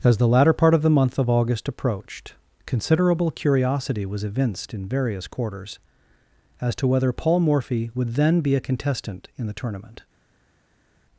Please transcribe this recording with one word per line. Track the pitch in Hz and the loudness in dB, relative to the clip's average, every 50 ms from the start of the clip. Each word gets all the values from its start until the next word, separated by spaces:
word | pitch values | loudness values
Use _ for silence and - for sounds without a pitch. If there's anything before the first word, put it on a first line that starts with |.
| - | 6
As | 123 117 | 4 4
the | 101 123 | 4 4
latter | 113 120 127 143 160 156 | 4 4 6 6 4 4
part | - 165 165 165 | 4 4 4 4
of | 156 | 4
the | 151 160 | 4 4
month | 156 143 135 123 - - | 4 4 4 2 0 0
of | 127 117 | 0 2
August | 120 120 120 117 120 113 _ | 2 2 2 0 -2 -2 _
approached, | - - - - 127 104 98 - - - - - - - _ _ _ _ _ _ | -6 -8 -2 -2 -2 -2 -4 -8 -14 -18 -16 -16 -20 -20 _ _ _ _ _ _
considerable | - 135 110 - - 160 156 180 180 175 160 175 165 | -4 -4 -4 2 2 2 4 4 2 2 2 0 -2
curiosity | - - - 147 139 131 127 127 135 139 - - 113 107 98 | -4 -2 0 2 2 2 2 0 -2 -2 -4 -4 -4 -4 -4
was | 95 101 101 104 | -4 -4 -6 -6
evinced | 104 101 127 135 123 95 - - - - | -4 -2 0 -2 -2 -2 -6 -10 -10 -8
in | 101 95 | -8 -6
various | 95 123 139 131 120 104 92 85 | -4 -4 -2 -2 -2 -4 -6 -8
quarters | - - - 120 107 98 98 98 104 - - _ _ _ _ _ _ _ _ _ _ _ _ _ _ _ _ | -10 -6 -6 -6 -6 -6 -10 -12 -14 -18 -20 _ _ _ _ _ _ _ _ _ _ _ _ _ _ _ _
as | 123 123 120 | -4 -4 -2
to | - - | 0 0
whether | 127 131 131 131 127 120 | 0 2 2 0 0 -2
Paul | - - 160 170 180 | -2 0 0 2 2
Morphy | 170 156 147 143 120 - 123 117 117 117 - | 2 2 2 0 0 -2 -4 -4 -4 -4 -4
would | 123 123 117 113 | -4 -4 -2 0
then | 135 147 156 170 175 | 2 2 4 2 2
be | 143 139 135 | 2 2 0
a | 131 | 0
contestant | - - 131 - - 143 135 - - 110 95 92 - - _ | 0 -2 -4 -2 -2 -4 -4 -4 -6 -10 -10 -10 -14 -18 _
in | - 120 | -8 -8
the | 107 101 | -8 -6
tournament. | - - 117 104 98 104 104 113 - - _ _ _ _ _ _ _ _ _ _ _ _ _ _ _ _ _ _ _ _ _ _ | -6 -6 -6 -6 -8 -10 -14 -20 -20 -20 _ _ _ _ _ _ _ _ _ _ _ _ _ _ _ _ _ _ _ _ _ _